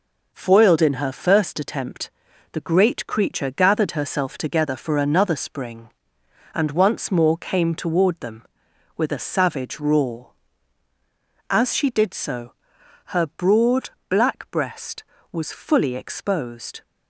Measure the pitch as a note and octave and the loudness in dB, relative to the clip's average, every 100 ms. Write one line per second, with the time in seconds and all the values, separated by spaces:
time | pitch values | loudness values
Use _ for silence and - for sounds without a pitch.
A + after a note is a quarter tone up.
0 | _ _ _ - - G3 A3 E3 D#3 B2+ | _ _ _ -10 4 6 8 6 4 2
1 | C#3 - - G#3 F#3+ - - D3 B2+ - | -6 -4 2 2 2 -6 -6 -6 -6 -10
2 | - _ _ _ _ E3 - E3 A3 - | -14 _ _ _ _ -10 0 4 4 2
3 | - - G3 - C3+ - F#3 G#3 G3+ D#3+ | -6 -2 -2 -2 -6 2 2 4 0 -2
4 | C#3+ - C3+ - D3 D#3+ D#3 C3 - D3 | -4 -4 -4 -6 -4 -2 -2 -4 -2 0
5 | C#3+ D#3+ G3+ D3+ - - A#2+ A2+ A#2 _ | 2 2 2 -2 -6 -10 -10 -12 -18 _
6 | _ _ _ _ _ - D#3 D3+ F#3+ - | _ _ _ _ _ -4 -2 2 2 2
7 | - F3 D#3+ E3 - F#3 E3+ E3 F3 E3 | -2 2 2 2 -2 0 0 -2 -2 2
8 | F#3+ E3+ A#2+ A2 _ _ _ _ _ - | 0 0 -10 -12 _ _ _ _ _ -6
9 | D3+ C#3 - - F#3 C#3+ B2+ - D3 D3+ | -4 -4 -4 0 0 0 -8 -4 2 2
10 | C3 A#2 - _ _ _ _ _ _ _ | 2 -6 -14 _ _ _ _ _ _ _
11 | _ _ _ _ _ G3 B3 - C4+ A3 | _ _ _ _ _ 0 2 0 0 0
12 | G#3+ - - B2 A#2+ _ _ _ _ _ | 0 -2 -6 -8 -8 _ _ _ _ _
13 | - F3+ D#3+ - F3+ G#3+ A#3 B3+ - _ | -4 -2 -2 -2 2 4 4 0 -4 _
14 | _ G3 B3+ - - E3 B2+ - - - | _ 0 0 -2 -6 -4 -4 -8 -14 -14
15 | _ _ _ E3+ D#3 - - D4 C#3+ B2 | _ _ _ -8 -8 -12 0 2 2 -4
16 | - - - F#3 A#2+ A#2+ - - _ _ | -10 -8 -2 -2 -4 -10 -14 -16 _ _